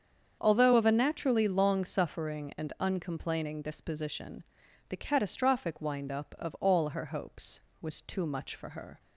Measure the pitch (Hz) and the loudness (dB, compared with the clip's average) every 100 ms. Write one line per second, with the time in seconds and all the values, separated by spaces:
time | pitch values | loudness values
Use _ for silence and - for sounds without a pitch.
0 | _ _ _ _ 214 214 254 240 220 220 | _ _ _ _ 4 6 6 6 6 4
1 | 269 - 277 233 208 185 196 190 185 - | 2 0 2 2 2 4 4 4 0 0
2 | 175 - 156 151 147 - 151 - 190 185 | 0 -2 -4 -4 -8 -6 -6 -2 -2 0
3 | 175 165 - 165 151 151 151 - - 156 | -4 -4 -2 -2 -2 -4 -6 -6 -6 -4
4 | 151 - - - - _ _ _ _ 190 | -4 -6 -10 -12 -16 _ _ _ _ -10
5 | - 285 208 - 262 254 170 - 151 143 | 0 0 0 0 2 2 -2 -4 -4 -4
6 | 139 139 - - - - 196 180 151 143 | -4 -6 -8 -8 -8 0 4 4 2 -2
7 | 135 147 - - - - _ _ 160 - | -6 -6 -8 -6 -6 -6 _ _ -6 -6
8 | - - 165 139 - - - 156 - - | -6 -4 -2 -2 -6 -12 -10 -10 -12 -16
9 | _ | _